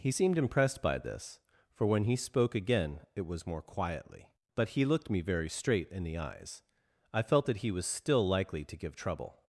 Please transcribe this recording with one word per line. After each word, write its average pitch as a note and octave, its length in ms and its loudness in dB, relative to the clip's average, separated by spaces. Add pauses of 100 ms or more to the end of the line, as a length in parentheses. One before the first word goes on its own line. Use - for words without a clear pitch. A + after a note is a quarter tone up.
He C3+ 100 2
seemed F#3 300 4
impressed C3+ 420 2
by C#2 180 2
this, - 420 -10 (320)
for - 120 -2
when G#2 200 4
he A#2+ 140 4
spoke A#2+ 380 0
again F#2+ 600 0
it F#2+ 120 -4
was E2+ 200 -6
more D#2+ 160 -4
quietly. - 720 -8 (200)
But A2+ 220 -2
he C3+ 80 2
looked D3+ 240 0
me F#2+ 140 2
very E2 260 0
straight G2 400 0
in F#2 160 -6
the D#2+ 140 -4
eyes. - 440 -10 (520)
I A2 80 2
felt C#3+ 260 2
that A2+ 120 -2
he A2+ 120 -2
was F2+ 160 -2
still B2 400 2
likely F#2 380 0
to - 120 -12
give D#2+ 200 -8
trouble. D#2 520 -6